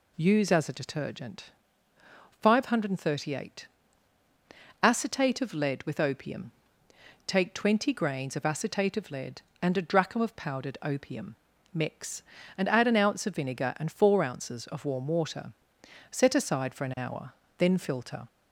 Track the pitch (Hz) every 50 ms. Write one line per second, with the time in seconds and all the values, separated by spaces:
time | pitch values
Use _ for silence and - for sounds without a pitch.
0 | _ _ _ - 156 185 208 214 208 - 190 165 139 - 123 - 127 - - 151
1 | 139 127 - - 131 113 90 - - - _ _ _ _ _ _ _ _ _ _
2 | - - - - - - _ _ - 220 226 262 254 - 240 233 208 202 190 -
3 | - 160 147 139 - 156 139 131 - - _ - - - _ _ _ _ _ _
4 | _ _ _ _ _ _ _ _ _ _ - - - - - _ - 226 247 -
5 | - 254 - - 269 262 233 - 262 208 - 156 147 139 131 127 - 160 147 -
6 | 160 139 135 - - 143 135 - - 120 _ _ _ _ _ _ _ _ - _
7 | - - - _ _ - - 190 180 - _ - - 202 214 214 - 294 254 -
8 | 170 147 135 131 135 135 - 151 - 156 151 - - 220 - - 196 196 - 214
9 | 185 - 151 135 135 139 139 - _ _ _ _ - 180 180 196 175 - - 196
10 | 185 - - 233 233 214 _ - - 156 135 135 131 135 131 - - 156 143 139
11 | - - 139 110 98 104 117 _ _ _ _ _ _ _ - 160 156 - _ _
12 | - - - - _ - - - - - - - 190 196 208 226 233 247 233 214
13 | 202 208 196 190 - 214 170 - 143 131 131 - 139 123 - - 151 160 - -
14 | 214 202 202 196 160 127 123 - - - 123 117 - - - 135 - 143 135 127
15 | 131 143 165 170 160 - - 143 - - - _ _ _ _ _ - - - -
16 | - - - - - 254 - 285 - - 156 135 131 131 - - 139 131 131 135
17 | 123 120 120 - - 135 - _ _ _ _ _ 175 180 185 180 - - 139 127
18 | 117 - - 123 117 - _ _ _ _